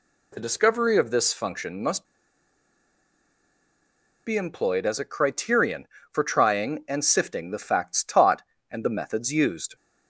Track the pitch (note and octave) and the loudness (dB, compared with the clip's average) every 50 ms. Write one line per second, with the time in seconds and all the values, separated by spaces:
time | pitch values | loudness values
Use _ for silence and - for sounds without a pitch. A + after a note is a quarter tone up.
0 | _ _ _ _ _ _ - A#2 A2 A#2 - - G#3+ A3+ A3 A#3+ A#3 A#3 A3 F#3 | _ _ _ _ _ _ -14 -10 -6 -6 -2 2 2 2 4 2 0 4 4 2
1 | C3 A2+ A#2+ A#2+ - - - - A#2 G2 F2 - - E2+ F2 G2 A2 C#3+ F#3 - | 2 2 0 0 2 0 -2 -2 -6 -6 -6 -6 -10 -8 -8 -4 -4 -4 -4 -4
2 | _ _ _ _ _ _ _ _ _ _ _ _ _ _ _ _ _ _ _ _ | _ _ _ _ _ _ _ _ _ _ _ _ _ _ _ _ _ _ _ _
3 | _ _ _ _ _ _ _ _ _ _ _ _ _ _ _ _ _ _ _ _ | _ _ _ _ _ _ _ _ _ _ _ _ _ _ _ _ _ _ _ _
4 | _ _ _ _ _ A#3 A3 G#3 F#3 - - - A2+ F#2+ F#2 F#2+ F#2+ G#2+ A2 - | _ _ _ _ _ -4 -4 -2 -4 -4 -4 -2 -2 0 0 0 0 -2 -4 -4
5 | C3+ _ - - D3+ C#3 C#3 - - - A#3+ A#3 F3 G#2+ E2 C#2+ - _ - - | -8 _ -2 0 0 0 0 -4 -2 0 2 2 2 0 -2 -8 -12 _ -20 -20
6 | - _ - D3 D3 - - D3+ B2 G#2+ G#2 G2+ G#2+ B2 D#3 - - - C#3 D3 | -20 _ -2 -2 -2 0 2 4 4 4 4 0 -2 -4 -6 -8 -6 -6 -6 -2
7 | C#3+ - - F#3+ F3 - - F2+ E2 F2 G2+ G#2 - - A2 F2+ E2+ _ - - | 0 2 2 2 0 -2 -6 -8 -6 -6 -8 -10 -2 0 0 0 0 _ -6 -6
8 | - - - G3 C#3+ G2 F2 - _ _ _ _ _ _ - A2+ A2+ - A2 F#2 | -6 2 6 6 6 6 6 2 _ _ _ _ _ _ -12 -6 -4 -4 -4 -4
9 | D2+ - - A2 A#2+ B2+ D3 D#3 D3 A2+ E2+ D#2 - - - _ _ _ _ _ | -4 -4 -6 -6 -4 -2 0 0 0 0 0 -4 -10 -12 -12 _ _ _ _ _
10 | _ | _